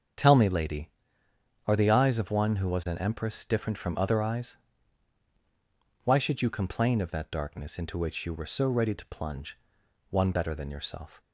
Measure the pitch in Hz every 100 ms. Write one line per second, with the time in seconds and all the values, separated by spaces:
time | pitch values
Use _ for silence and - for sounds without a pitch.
0 | _ - 143 139 104 90 78 76 76 _
1 | _ _ _ _ _ _ - 107 104 113
2 | 135 117 101 104 107 104 92 90 87 85
3 | 98 110 110 - - 110 - 104 87 82
4 | 98 110 107 120 120 - _ _ _ _
5 | _ _ _ _ _ _ _ _ _ _
6 | - 135 - 139 120 - 95 - 117 117
7 | 85 80 76 78 73 - 73 - 82 87
8 | 82 - 85 80 78 - 135 123 110 104
9 | - - 78 69 71 - _ _ _ _
10 | _ 95 95 90 82 76 71 71 - 78
11 | 78 - _